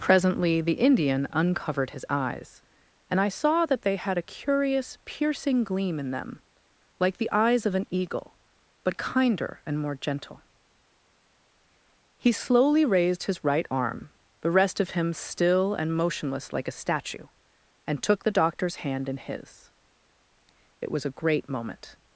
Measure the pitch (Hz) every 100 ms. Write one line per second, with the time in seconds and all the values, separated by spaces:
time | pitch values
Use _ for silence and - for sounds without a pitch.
0 | - 190 185 - 175 165 160 - 277 240
1 | 143 135 139 151 175 180 - 143 131 127
2 | - 143 127 - - - _ _ _ _
3 | _ 180 202 - 302 330 339 254 202 196
4 | 202 180 - - - 277 277 269 254 -
5 | - - 302 285 285 254 220 190 190 156
6 | 135 131 - - _ _ _ _ _ _
7 | 185 - 220 208 226 240 208 185 196 180
8 | 180 - - _ _ _ _ _ - -
9 | - 254 254 202 - - - 151 147 139
10 | - 139 - - _ _ _ _ _ _
11 | _ _ _ _ _ _ _ _ _ _
12 | _ _ 240 220 - 240 285 302 294 190
13 | 175 180 - 185 143 147 - 135 120 92
14 | 147 _ _ _ 170 180 190 - 185 175
15 | 165 165 - - 175 185 190 208 160 165
16 | 170 - 143 135 - 139 131 - - 156
17 | - - - _ _ _ _ _ - 151
18 | - 208 214 202 165 - 175 - 147 135
19 | 135 135 - 104 - - - _ _ _
20 | _ _ _ _ _ _ _ _ - 151
21 | 139 - 160 151 - 131 113 - - -
22 | _